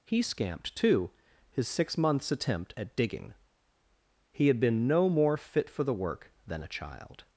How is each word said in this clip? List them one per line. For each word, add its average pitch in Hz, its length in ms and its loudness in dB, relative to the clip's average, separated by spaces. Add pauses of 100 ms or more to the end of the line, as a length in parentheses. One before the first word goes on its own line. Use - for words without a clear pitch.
He 226 160 2
scamped, - 540 -4
too, 127 360 2 (380)
his - 180 -2
six - 300 -2
months' 156 340 0
attempt 101 460 -2
at 107 180 -8
digging - 380 -2 (1000)
he 143 160 2
had 123 120 4
been 117 280 2
no 180 220 4
more 151 280 4
fit - 320 -2
for - 140 -4
the 135 100 0
work 90 380 -4 (140)
than 80 180 -6
a - 40 -12
child. - 580 -12 (120)